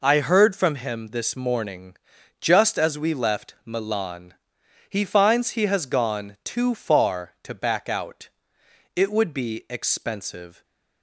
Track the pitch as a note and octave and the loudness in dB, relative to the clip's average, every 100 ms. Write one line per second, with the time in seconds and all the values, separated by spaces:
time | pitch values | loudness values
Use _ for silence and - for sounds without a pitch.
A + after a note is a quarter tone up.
0 | C3+ D3 B2+ F#3 G#3+ G3 F3 C#3 A#2+ A#2 | 4 2 4 6 6 4 0 0 -6 -6
1 | A2 A#2 A2+ C3 B2+ A#2+ G#2 F2+ F#2 - | -6 -6 -6 -4 -2 -2 -2 -8 -14 -20
2 | _ _ _ _ D3+ F3+ A3 - D#3+ D3 | _ _ _ _ 4 4 4 0 -2 0
3 | D#3+ D3 A#2 G#2 - _ - A2+ G#2+ G#2 | -4 0 -2 -2 -8 _ -8 -6 -4 -4
4 | F#2+ F2 F2+ _ _ _ _ _ _ G3+ | -6 -10 -16 _ _ _ _ _ _ -4
5 | G3+ G3+ G3+ A#3+ A#3 - G3+ F#3+ C#3 C3 | 2 4 4 2 -2 -2 0 0 0 0
6 | A#2 G#2 G2+ G2+ - - B3 A#3 - D3 | 0 -2 -6 -14 -8 -2 -2 -2 2 2
7 | G#2+ F2+ F2 _ - G#2 A#2+ G#2+ - G#2 | 4 -2 -8 _ -14 -6 -2 -2 -4 -6
8 | F2 - - _ _ _ _ _ _ - | -6 -12 -20 _ _ _ _ _ _ -2
9 | G3 G#3+ G3 C3+ A#2+ A2 _ B2 - - | 0 2 0 -2 -4 -6 _ -8 -4 -4
10 | A#2 G#2+ - F2+ F2 F2 _ _ _ _ | -4 -6 -10 -12 -14 -18 _ _ _ _